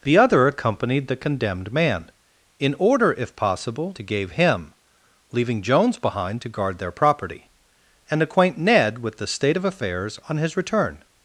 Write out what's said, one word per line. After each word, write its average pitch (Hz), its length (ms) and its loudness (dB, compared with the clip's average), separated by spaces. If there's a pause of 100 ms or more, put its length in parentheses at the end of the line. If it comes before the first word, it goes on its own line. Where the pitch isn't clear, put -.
The 143 140 4
other 135 300 6
accompanied 131 600 -2
the 131 80 -2
condemned 104 560 -4
man, 123 400 -2 (460)
in 139 220 0
order, 226 340 2
if - 220 -8
possible, 117 580 -4
to - 120 -14
gave 98 300 -4
him, 123 420 0 (580)
leaving 117 300 -2
Jones 156 360 2
behind 101 440 -2
to 123 60 -12
guard 98 300 -4
their 90 140 -6
property, - 580 -2 (600)
and 156 120 0
acquaint 180 360 2
Ned 156 400 2
with 117 200 -6
the 104 80 -6
state 143 300 0
of 185 80 -4
affairs 104 640 -4
on 156 80 -4
his 151 200 -2
return. 180 480 -2 (200)